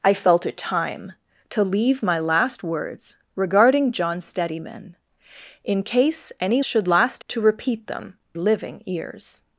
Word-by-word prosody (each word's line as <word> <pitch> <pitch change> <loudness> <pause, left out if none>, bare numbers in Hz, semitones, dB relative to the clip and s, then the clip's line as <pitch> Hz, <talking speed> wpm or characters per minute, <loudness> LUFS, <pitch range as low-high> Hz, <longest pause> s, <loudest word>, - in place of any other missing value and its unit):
I 195 - +6
felt 180 -3 +3
it - - -5
time - - -4 0.4
to 210 - +1
leave 225 +8 +1
my 175 -6 +1
last 165 +11 +1
words 165 -2 -5 0.2
regarding 230 +9 +5
John 170 -4 -2
Steadiman, 175 +3 -5 0.7
in 195 -1 -1
case 255 +9 +1
any 230 +9 +1
should 220 -7 0
last 180 +8 +3
to 230 - -3
repeat 220 +1 +1
them 185 - -10 0.2
living 210 +5 -1
ears. 180 -3 -7
200 Hz, 140 wpm, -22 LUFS, 175-235 Hz, 0.7 s, I